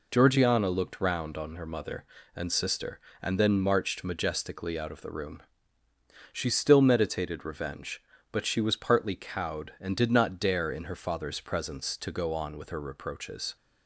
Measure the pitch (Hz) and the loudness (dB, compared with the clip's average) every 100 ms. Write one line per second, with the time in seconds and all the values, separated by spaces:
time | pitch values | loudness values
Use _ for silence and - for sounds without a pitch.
0 | _ 123 131 131 123 117 98 92 92 - | _ 6 6 8 4 4 2 0 -2 0
1 | 92 87 80 78 78 82 80 78 - 80 | 0 0 -4 -6 -8 -8 -8 -8 -8 -10
2 | _ - - - 87 - - - - - | _ -20 -16 -8 -4 -2 -2 -4 -6 -10
3 | - - 85 95 107 101 95 98 - - | -20 -8 -2 2 4 4 4 2 0 -6
4 | 92 85 95 82 - 82 85 80 78 80 | -6 -2 -2 -2 -8 -6 -4 -4 -6 -8
5 | 80 80 73 - - _ _ _ _ _ | -8 -8 -8 -10 -18 _ _ _ _ _
6 | _ - - - 123 - - 143 135 120 | _ -20 -16 -6 -2 -2 8 8 8 6
7 | 101 - 90 80 80 76 76 69 - - | 2 0 -4 -6 -8 -6 -8 -8 -12 -14
8 | _ _ _ 107 - - 110 104 - 123 | _ _ _ -6 -2 0 0 -2 4 4
9 | 104 92 - - 85 78 80 - 95 98 | 4 -6 -6 -6 -4 -6 -10 -10 -4 0
10 | 120 120 110 92 98 90 80 71 82 87 | 4 4 2 0 0 0 -2 -4 -6 -8
11 | - 82 76 71 - 85 80 69 - - | -4 -4 -6 -8 -4 -4 -4 -8 -8 -8
12 | - 82 82 80 76 76 73 78 71 69 | -6 -4 -2 -2 -6 -8 -8 -8 -8 -8
13 | 76 73 - 50 - - _ _ | -10 -10 -12 -8 -10 -10 _ _